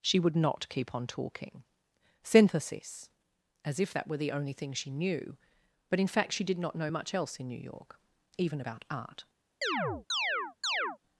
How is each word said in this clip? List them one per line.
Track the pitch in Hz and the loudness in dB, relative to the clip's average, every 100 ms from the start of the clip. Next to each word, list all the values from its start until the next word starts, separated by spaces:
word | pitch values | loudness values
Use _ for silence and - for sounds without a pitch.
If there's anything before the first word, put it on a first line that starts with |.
She | - 185 | 4 4
would | 170 | 4
not | 160 156 - - | 4 4 2 -6
keep | - 127 | -4 -4
on | 123 | -4
talking | 123 - 127 - - - - _ _ _ _ _ | -6 -4 -6 -6 -14 -14 -20 _ _ _ _ _
Synthesis, | - 220 208 160 - - - - - _ _ _ _ _ | 8 10 10 6 -4 -10 -12 -18 -20 _ _ _ _ _
as | 147 143 | -6 -2
if | 196 | -2
that | - - | -2 -4
were | 147 | -4
the | 147 | -2
only | 143 143 | -2 -4
thing | 135 143 | -6 -8
she | 131 139 | -8 -6
knew, | 135 185 170 - - _ _ _ _ _ | -2 0 -2 -6 -14 _ _ _ _ _
but | 185 | 2
in | 190 | 4
fact | 220 196 | 2 0
she | - | -2
did | 190 180 | -2 -2
not | 170 | -2
know | 165 156 | -2 -2
much | 160 - | -4 -2
else | 190 147 - | -4 -4 -6
in | 127 | -8
New | 120 | -8
York, | - - - - _ _ _ - | -10 -14 -18 -20 _ _ _ -2
even | 175 151 | -2 0
about | 123 110 - | -6 -10 -8
art. | 139 - - - _ _ _ - - 539 320 - - 762 494 831 - - 855 523 330 _ | -8 -8 -16 -20 _ _ _ -2 -2 -2 -4 -4 -2 0 -2 -4 -6 -4 -2 -2 -6 _